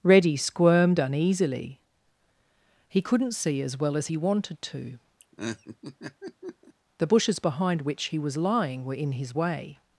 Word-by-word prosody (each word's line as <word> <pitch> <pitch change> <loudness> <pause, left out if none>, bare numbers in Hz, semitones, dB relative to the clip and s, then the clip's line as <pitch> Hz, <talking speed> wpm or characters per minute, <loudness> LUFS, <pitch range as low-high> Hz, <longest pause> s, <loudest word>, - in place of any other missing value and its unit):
Reddy 185 -4 +8
squirmed 175 +5 +5
uneasily. 150 -2 0 1.1
He 190 - +1
couldn't 250 +3 0
see 155 -10 -1
as 135 0 -6
well 145 0 -1
as 150 -1 -2
he 160 -1 -4
wanted 185 -1 -2
to. 130 -4 -10 2.0
The - - 0
bushes 220 -3 +3
behind 175 -1 -1
which 145 0 -4
he 160 - -4
was 150 -1 -4
lying 165 - -1
were 135 0 -6
in 145 0 -4
his 130 0 -8
way. 165 -1 -4
160 Hz, 140 wpm, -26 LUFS, 140-185 Hz, 2.0 s, Reddy